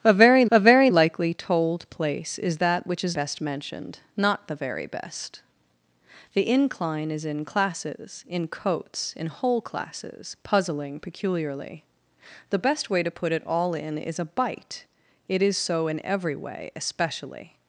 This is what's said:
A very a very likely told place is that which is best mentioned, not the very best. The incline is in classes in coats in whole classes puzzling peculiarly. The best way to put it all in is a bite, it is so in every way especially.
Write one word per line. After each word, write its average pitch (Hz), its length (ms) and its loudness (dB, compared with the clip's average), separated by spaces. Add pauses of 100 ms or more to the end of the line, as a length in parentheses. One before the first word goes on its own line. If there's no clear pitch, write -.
A 220 100 8
very 247 360 10
a 226 100 8
very 247 320 8
likely 170 460 4
told 165 560 0
place - 480 -4
is 170 200 -2
that 175 280 0
which 175 200 -4
is 175 120 -2
best 147 260 -4
mentioned, 147 600 -6 (160)
not 202 320 0
the 151 80 -6
very 101 300 -6
best. - 560 -12 (920)
The 196 140 2
incline 165 640 0
is 156 120 -6
in 151 200 -4
classes - 840 -6
in 170 200 -4
coats - 680 -6
in 165 120 -6
whole 240 320 0
classes - 840 -12
puzzling 147 560 -2
peculiarly. 160 880 -6 (680)
The 196 80 0
best 277 320 -2
way 180 140 2
to 170 60 -2
put 165 220 -4
it 160 140 -2
all 170 280 0
in 151 240 -6
is 160 200 -6
a 175 60 -4
bite, - 600 -6 (440)
it 190 140 0
is 196 140 2
so 165 300 -2
in 156 180 -4
every 180 300 -2
way - 400 -10
especially. - 840 -8 (120)